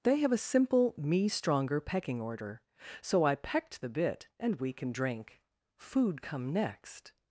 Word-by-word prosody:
They 260 +4 +5
have 285 -3 +3
a 240 - +5
simple 250 +1 +4
me 170 +7 +2
stronger 145 -7 +1
pecking 150 -6 -3
order 110 -1 -8 0.4
so 185 -4 +3
I 140 -2 +5
pecked 320 - -4
the 125 - -6
bit 160 +9 -2
and 230 -5 -1
we 130 0 -3
can 130 -1 -5
drink. 120 -4 -4 0.4
Food 230 - 0
come 135 -2 -6
next." 215 +2 -4
150 Hz, 165 wpm, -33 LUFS, -, 0.4 s, They